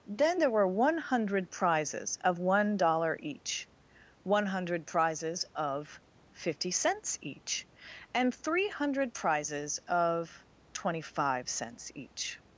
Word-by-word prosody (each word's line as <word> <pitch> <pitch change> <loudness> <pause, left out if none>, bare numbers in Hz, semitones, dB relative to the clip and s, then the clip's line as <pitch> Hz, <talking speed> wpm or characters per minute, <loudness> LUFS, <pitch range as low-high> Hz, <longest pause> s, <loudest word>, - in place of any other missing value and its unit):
Then 305 - +2
there 295 -5 +5
were 210 -3 +5
one 245 - +3
hundred 210 - 0
prizes 160 -5 +1
of 180 -1 +3
one 205 +3 +3
dollar 165 -3 +3
each, 150 - -5 0.5
one 205 +2 +3
hundred 175 -4 -3
prizes 165 0 0
of 150 0 -4 0.3
fifty 180 0 -3
cents 355 - +1
each, - - -4 0.5
and 250 +1 +3
three 350 +10 +1
hundred 275 -7 -1
prizes 150 -5 -1
of 170 -1 0 0.3
twenty 170 -4 -2
five 130 -4 -1
cents - - -5
each. - - -7
180 Hz, 125 wpm, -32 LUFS, 160-235 Hz, 0.5 s, there